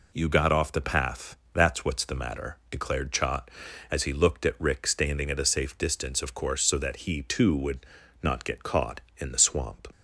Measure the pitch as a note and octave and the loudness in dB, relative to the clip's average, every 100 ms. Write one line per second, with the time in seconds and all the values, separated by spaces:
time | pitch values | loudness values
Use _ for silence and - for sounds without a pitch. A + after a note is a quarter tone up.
0 | _ - D#2+ D2+ D2+ D#2 D#2 - - D#2 | _ -2 4 4 6 4 2 -2 0 0
1 | B1+ - - - _ - E2 - - - | 0 -6 -14 -18 _ 4 4 4 -4 -2
2 | - C2+ A#1+ - - - _ C2 - C2+ | -4 -6 -6 -8 -10 -12 _ -8 -2 -2
3 | C#2 - C2 C#2 - - - - - D2 | -2 0 0 -2 -6 -18 -16 -16 -4 -2
4 | - C#2+ E2 - D#2+ - D2+ C2+ - - | -2 4 2 4 -2 0 -2 0 -2 0
5 | D2 D2 C#2+ C#2 C#2 - C2+ - D#2 - | 0 0 -2 0 0 0 -2 -2 -2 -2
6 | C2 C2 C#2+ - C2+ C2+ - D2 C#2+ - | -4 -4 -6 -4 -4 0 0 0 -2 -6
7 | - D2+ C2+ - A2+ D2 C#2 C2+ - - | -6 -6 -4 4 4 4 -2 -6 -12 -20
8 | - _ D#2 B1 - A1+ - D#2+ A#1 - | -20 _ -2 -2 -4 -6 0 0 0 -6
9 | - - C2+ A#1+ - D2 A#1 - - - | -18 -10 -6 2 2 2 -6 -10 -18 -18